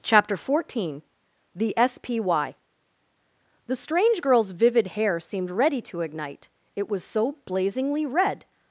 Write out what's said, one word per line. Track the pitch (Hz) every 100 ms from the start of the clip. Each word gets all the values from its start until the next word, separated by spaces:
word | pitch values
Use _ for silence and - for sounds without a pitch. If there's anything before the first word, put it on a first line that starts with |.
CHAPTER | - 220 -
fourteen | 190 - 294 - 247 175 139 _ _ _ _ _
THE | 175 220 220
S | 254 -
P | - 233
Y | 190 160 131 - _ _ _ _ _ _ _ _ _ _ -
The |
strange | 254 - 330 453 403
girl's | 285 247 196
vivid | 175 233 233 185
hair | - 214 170
seemed | - 196 180
ready | 185 285 269
to | - -
ignite, | 160 156 147 143 - _ _
it | - 202
was | 196
so | - 220 247 294
blazingly | - 185 190 214 269 294 302
red! | 285 370 143 - _ _